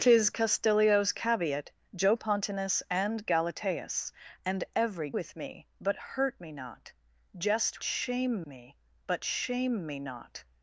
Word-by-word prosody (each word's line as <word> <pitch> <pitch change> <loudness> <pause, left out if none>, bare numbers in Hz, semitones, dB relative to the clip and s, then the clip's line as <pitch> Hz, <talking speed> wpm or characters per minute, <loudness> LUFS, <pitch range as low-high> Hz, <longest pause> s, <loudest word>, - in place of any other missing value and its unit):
'Tis 230 -4 +8
Castilio's 215 -2 +4
caveat, 170 -12 0 0.2
Jo. 195 +3 +4
Pontanus, 200 -3 0
and 205 +4 0
Galateus, 170 +3 0 0.3
and 190 0 -1
every 185 -11 0
with - - -4
me, - - -9
but 200 +1 0
hurt 270 -4 -2
me 160 -3 -11
not: 130 -5 -11 0.4
Jest 210 +5 +1
shame 245 -7 -1
me, 135 -2 -16 0.3
but - - -1
shame 245 -7 -1
me 145 -2 -6
not. 125 - -10
200 Hz, 125 wpm, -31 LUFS, 165-225 Hz, 0.4 s, Tis